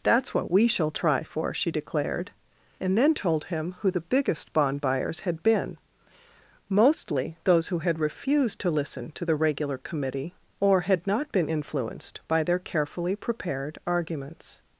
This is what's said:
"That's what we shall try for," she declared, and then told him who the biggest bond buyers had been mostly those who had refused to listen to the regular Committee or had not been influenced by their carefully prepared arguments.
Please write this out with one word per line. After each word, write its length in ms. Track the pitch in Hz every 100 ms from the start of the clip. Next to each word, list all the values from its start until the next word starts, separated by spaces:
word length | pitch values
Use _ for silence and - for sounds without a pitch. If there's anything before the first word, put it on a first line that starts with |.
"That's 300 | 208 233 262
what 160 | 143 131
we 180 | 185 226
shall 220 | - 156
try 320 | - 170 139
for," 320 | - - 156
she 160 | - 170
declared, 640 | 151 - 156 151 139 185 _ _ _ _ _
and 160 | 185 190
then 180 | 294
told 340 | 302 185 160 -
him 280 | 160 160 185
who 100 | 196
the 100 | 180
biggest 540 | - 262 269 156 -
bond 260 | 160 139 143
buyers 400 | 135 131 - 165
had 220 | 190 160
been 360 | 220 214 - - _ _ _ _ - - _ _ _
mostly 640 | 190 240 311 - 143 156 160
those 240 | - 170 165
who 100 | 170
had 200 | 160 160
refused 640 | 151 - - 294 247 -
to 100 | 180
listen 400 | 151 139 - 120
to 120 | -
the 120 | 165 151
regular 420 | 156 147 143 135
Committee 560 | - 160 135 135 160 _ _ _
or 220 | 202 190
had 240 | 175 180 -
not 260 | 214 294
been 160 | 196 160
influenced 760 | 156 - 147 113 143 - - -
by 140 | 160
their 180 | 160 180
carefully 560 | - 170 147 - 175 202
prepared 640 | - 226 180 135 143 - -
arguments. 760 | 175 165 156 139 165 - - _